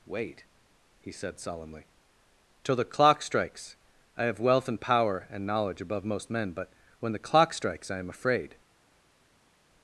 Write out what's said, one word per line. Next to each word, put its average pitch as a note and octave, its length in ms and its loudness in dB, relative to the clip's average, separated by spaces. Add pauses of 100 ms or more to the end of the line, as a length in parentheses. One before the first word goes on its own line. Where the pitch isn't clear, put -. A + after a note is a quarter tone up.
"Wait," - 380 -6 (540)
he G2 120 -14
said F2 280 -10
solemnly, D#2+ 460 -10 (760)
"till C3+ 120 2
the A#2+ 80 0
clock D3 380 6
strikes. - 540 -4 (420)
I - 60 -2
have A2+ 160 -2
wealth B2+ 280 4
and A2+ 140 -4
power A2+ 480 2
and G2 160 -8
knowledge G#2 340 0
above F#2 240 -6
most G#2 280 -4
men, A2 220 -2
but F2+ 200 -8 (260)
when A#2 120 -4
the G#2+ 80 -4
clock D#3+ 340 4
strikes - 380 -4
I F#2+ 80 -4
am F2+ 100 -6
afraid. G#2+ 460 -2 (1300)